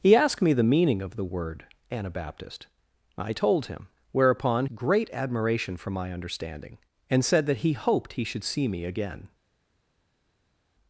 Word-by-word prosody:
He 200 +3 +10
asked 260 -1 +4
me 165 -5 +6
the 120 -4 +3
meaning 130 - +4
of 95 - -10
the 100 - -4
word 85 -5 -6 0.3
Anabaptist; 100 -8 -8 0.5
I - - -4
told - - +2
him; - - -12 0.2
whereupon 130 -1 +3
great 190 - +1
admiration 115 -6 -2
for 95 - -8
my 90 -1 -5
understanding, 85 -3 -9 0.3
and 130 0 +3
said 155 +3 +4
that 145 -2 +1
he 160 +7 +1
hoped - - 0
he 120 - -3
should 110 -1 -6
see 145 +3 -1
me 90 -6 -4
again. 90 -1 -6
115 Hz, 155 wpm, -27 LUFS, 95-140 Hz, 0.5 s, He